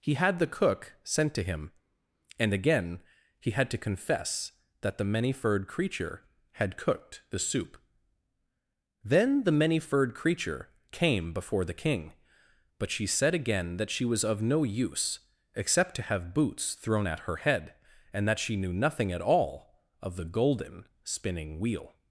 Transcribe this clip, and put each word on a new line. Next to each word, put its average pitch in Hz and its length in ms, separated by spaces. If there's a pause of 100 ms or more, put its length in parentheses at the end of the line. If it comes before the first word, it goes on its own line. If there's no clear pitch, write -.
He 147 140
had 180 240
the 165 80
cook - 560
sent 156 320
to 98 80
him, 82 280 (680)
and 107 160
again 95 460 (380)
he 117 120
had 131 200
to 117 60
confess - 760 (280)
that - 160
the 107 60
Many 113 280
furred 104 360
Creature - 580 (280)
had 104 220
cooked - 540
the - 80
soup. - 420 (1200)
Then 233 400
the 185 80
Many 160 260
furred 139 380
Creature 85 540 (220)
came 98 420
before 92 300
the 85 120
King, 104 380 (640)
but 101 100
she - 160
said 151 300
again 98 420
that 107 140
she - 120
was 117 200
of 107 180
no 139 220
use 107 560 (340)
except 175 420
to 120 80
have 87 300
boots - 400
thrown 107 320
at 80 220
her 87 80
head, 90 400 (360)
and 104 160
that 107 120
she 104 220
knew 92 120
nothing 107 380
at 87 100
all - 600 (180)
of 90 140
the 90 100
golden 107 640 (160)
spinning 80 560
wheel. 104 340 (180)